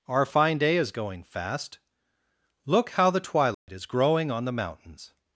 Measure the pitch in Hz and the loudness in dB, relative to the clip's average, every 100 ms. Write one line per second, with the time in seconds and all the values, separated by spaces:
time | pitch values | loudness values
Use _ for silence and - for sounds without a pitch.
0 | - 131 139 151 156 151 151 175 123 117 | 0 0 2 4 2 2 2 2 -2 -4
1 | 104 90 87 92 90 139 - - _ _ | -8 -8 -10 -8 -6 -6 -10 -16 _ _
2 | _ _ _ _ _ _ - 196 233 - | _ _ _ _ _ _ 2 2 2 2
3 | 185 185 - 160 131 107 - 92 - 123 | 2 2 -2 2 2 0 -12 -16 -6 0
4 | 139 160 156 117 123 120 90 76 85 76 | 2 2 0 -4 -4 -4 -6 -8 -18 -20
5 | - _ _ | -20 _ _